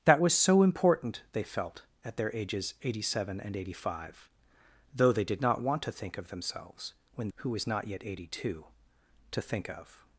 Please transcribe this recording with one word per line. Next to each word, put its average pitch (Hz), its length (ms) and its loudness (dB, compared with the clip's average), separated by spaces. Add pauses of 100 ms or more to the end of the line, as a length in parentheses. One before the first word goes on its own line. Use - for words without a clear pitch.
That 151 140 8
was 170 140 4
so 190 300 8
important, 143 600 4 (100)
they 107 100 -2
felt, - 400 -6 (200)
at 117 140 -10
their 110 180 -2
ages 101 460 -4
eighty 110 200 -4
seven 98 380 -4
and 101 160 -8
eighty 95 180 -4
five; 82 560 -8 (640)
though 127 180 6
they 107 120 2
did 98 180 -2
not 120 200 2
want 139 220 -2
to 113 80 -4
think - 260 -10
of 92 120 -10
themselves - 640 -10 (220)
when 110 220 -6
who - 120 -6
was 110 180 -4
not 110 200 -2
yet 98 180 -8
eighty 92 220 -8
two, 82 380 -6 (680)
to 117 100 -2
think - 280 -6
of. - 360 -16 (140)